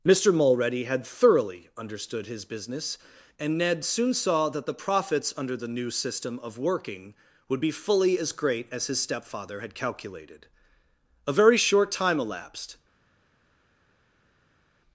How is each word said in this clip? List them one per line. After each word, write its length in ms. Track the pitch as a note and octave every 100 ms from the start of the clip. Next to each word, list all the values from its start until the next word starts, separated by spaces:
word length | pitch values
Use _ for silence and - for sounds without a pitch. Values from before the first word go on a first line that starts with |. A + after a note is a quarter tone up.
Mister 280 | F3 F#3+ G#3+
Mulready 540 | E3 C#3 B2 A#2+ B2
had 200 | A#2+ C3+
thoroughly 640 | A#2 - A#3+ E3 G#2 F2+ - -
understood 480 | A2 G#2 - A#2
his 200 | G#2 A2+
business, 520 | - A2 G#2 C3+ - - - - - _
and 200 | D3+ D#3+
Ned 280 | F3 E3+
soon 300 | D#3+ - B3
saw 340 | B3 F#3+ D#3+ D#3
that 160 | C#3+
the 80 | C#3+
profits 600 | C#3 - G3 - D3 C#3 -
under 180 | C3
the 120 | B2+ A#2
new 240 | A#2 A#2+
system 480 | - C3 - B2+ B2
of 180 | A#2+ A2
working 560 | D3+ F#3 - F#2+ F#2+ - _ _ _
would 140 | C3+
be 120 | D#3
fully 460 | - - G3+ F#3 F3+
as 140 | D#3
great 360 | - D3 A#2 A#2+
as 160 | B2 -
his 140 | C3
stepfather 580 | - A#2+ - A2 F#2+ G2+
had 160 | A2
calculated. 720 | - B2+ G#2+ G#2 F2 D2+ D2+ - _ _ _ _ _ _ _ -
A 60 |
very 240 | C#3+ A3 A#3+
short 340 | - G3+ G3
time 280 | - F#3 D#3+
elapsed 600 | A2+ F2+ - - - - _ _ _ _ _ _ _ _ _ _ _ _ _ _ _ _ _ _ _ _ _